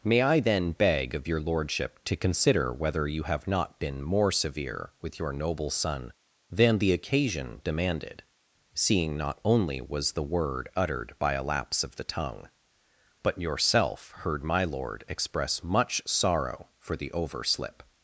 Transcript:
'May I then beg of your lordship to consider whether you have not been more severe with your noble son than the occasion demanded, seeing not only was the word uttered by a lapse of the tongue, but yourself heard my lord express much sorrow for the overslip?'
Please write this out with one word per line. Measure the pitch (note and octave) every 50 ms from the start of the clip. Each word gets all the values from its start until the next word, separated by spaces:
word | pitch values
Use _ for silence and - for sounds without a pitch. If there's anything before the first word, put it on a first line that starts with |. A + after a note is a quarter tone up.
| -
'May | G#2+ A2+ A#2+
I | B2+ C#3 D#3+ E3
then | G#2 A2+ G#2+ F#2+ F2 E2+
beg | D#2+ _ G#2 F#2+ D#2+ C#2 C2 B1+ -
of | D2 C2+
your | D#2+ E2 D#2
lordship | D2+ E2 E2 D#2+ D2+ D2 - - C#2 C2 _ - _
to | - -
consider | - - F#2+ F2+ - - D3 B2 E2+ C2 B1 A#1+
whether | C2 D#2 D#2 D2 D#2+ D2+
you | D2 D2+ D#2 D2
have | D#2 D#2 D2+ -
not | F#2+ G2 F#2 E2 - - _
been | E2 D2 C2+ C2+
more | C#2 D#2 F#2+ G#2 G#2 G2
severe | - - - D#2 C2+ D2+ C#2 B1+ A1 G1+ - - _ _
with | - D#2+ - -
your | E2+ D2
noble | C#2 C#2 D2+ E2+ E2+ D2 D2+ D2
son | - - - E2 D2 C2 B1 A#1 - _ _ _ _ _ _ _
than | F2+ F#2 A#2 A#2 A2 G2+
the | G2+ F#2+
occasion | F2+ E2 - - C#3 C#3+ D3 A#2 F2 D2 C2 A#1+ G#1+ - _
demanded, | E2 D#2 D#2+ F2+ F#2 E2 D#2 - - - - - _ _ _ _ _ _ _ _ _ _
seeing | - - - A2 F2+ E2 D#2 D2
not | D2+ D2+ C#2+ C#2 - -
only | G2+ A#2 A#2 G2 D#2 C2+ C2
was | - - C#2+ D2 C#2+ - -
the | D#2+ D2
word | C#2+ E2 F2 D#2+ C#2+ C2 C2 - - _
uttered | F#2 F#2 D#2 C#2 A#1+ A#1 - - _
by | D2 C#2+ C#2+
a | C#2 C2+
lapse | C#2+ D2 C#2+ B1 _ - - -
of | C2 -
the | - -
tongue, | - - F#2 D2+ C2+ A1 G1+ - - _ _ _ _ _ _ _ _ _ _ _ _ _ _
but | - G2+ - F#2+
yourself | E2+ D#2+ D2 C#2 - - - A#2 F#2 A#1+ G1+ - - - -
heard | - - F2+ D2+ D2
my | C#2 D#2 E2 F#2 F#2
lord | E2+ C#2+ C2+ C2 A#1 G#1+ G#1 - -
express | - - - - - D#2+ C#2+ C#2+ - -
much | - E2+ F#2 A2+ A#2+ - - - -
sorrow | - - - - F#2+ F2 D#2 C2+ B1 - - - _ _
for | _ - - E2+
the | - C#2+ C#2
overslip?' | - E2+ E2 D2 - B1 - - - - B1+ - - _ - _ _ _